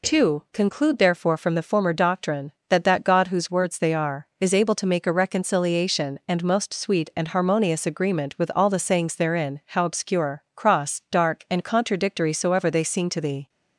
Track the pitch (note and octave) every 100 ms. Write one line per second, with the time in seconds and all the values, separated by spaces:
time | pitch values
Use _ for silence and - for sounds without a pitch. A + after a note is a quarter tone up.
0 | - D#4 G3+ D3+ _ - G3+ - D4+ C4+
1 | F#3 F3 E3+ D#3+ F3 E3 - G#3 F#3 D#3+
2 | F3+ F#3 - D3 C#3 _ _ F#3 F#3+ F#3
3 | F#3 F#3 F#3 F3+ E3+ F3+ F3+ - E3 D#3+
4 | D3+ C#3 - _ F#3 F#3+ A3 G#3 F#3+ F3
5 | F3+ E3+ F#3 F#3+ - F#3+ F3 E3+ F#3 -
6 | C#3+ C#3 - E3+ F3 G3 - - - F#3
7 | D#3 - D#3+ F#3 F3+ G#3+ F#3+ D#3+ F3 D3+
8 | F#3+ E3+ C#3 - E3+ - G3+ F#3 - F3+
9 | E3 - E3 E3+ C#3+ C#3+ _ F#3+ F3 -
10 | - F3+ D3 F3 _ - A3 E3+ C#3+ -
11 | _ F3 E3 D#3 - F3+ - A3+ - F#3
12 | G3 - D#3+ D#3 F3+ F#3 E3+ D#3+ D#3+ -
13 | F3 E3+ D3+ C#3 C#3 _ _